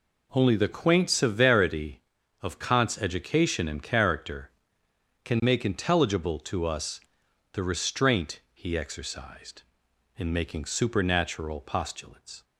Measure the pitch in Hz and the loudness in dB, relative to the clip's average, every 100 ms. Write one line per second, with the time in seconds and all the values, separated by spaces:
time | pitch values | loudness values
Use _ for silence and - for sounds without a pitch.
0 | _ _ _ 131 131 107 101 - 165 175 | _ _ _ 4 4 4 2 2 4 4
1 | 175 - 127 101 127 117 87 78 76 - | 4 2 0 4 6 6 4 0 -8 -12
2 | _ _ _ _ 92 - - 123 110 - | _ _ _ _ -10 -8 0 2 2 -2
3 | 98 85 - 151 165 - 80 73 - 117 | -4 -4 -2 0 0 -2 -4 -6 -2 2
4 | 101 78 - 71 69 _ _ _ _ _ | 2 0 -6 -12 -14 _ _ _ _ _
5 | _ _ - 113 117 123 107 92 - 175 | _ _ -2 0 2 2 -2 -4 0 2
6 | 127 98 85 78 - 95 82 78 - - | 2 2 -2 -6 -6 -4 -2 -4 -6 -10
7 | _ _ _ _ _ - 92 85 - - | _ _ _ _ _ -6 -4 -2 -4 0
8 | 135 110 76 - _ _ 90 82 73 - | 2 2 -2 -10 _ _ -4 -4 -4 -10
9 | 73 - 67 - - - _ _ _ _ | -10 -12 -14 -18 -20 -20 _ _ _ _
10 | _ - 85 85 80 80 71 - 120 104 | _ -6 -2 -2 -2 -6 -6 -2 0 2
11 | 90 90 87 - 78 76 - 95 80 - | 2 2 0 -6 -8 -8 -4 -4 -4 -10
12 | - - - - _ | -18 -20 -20 -20 _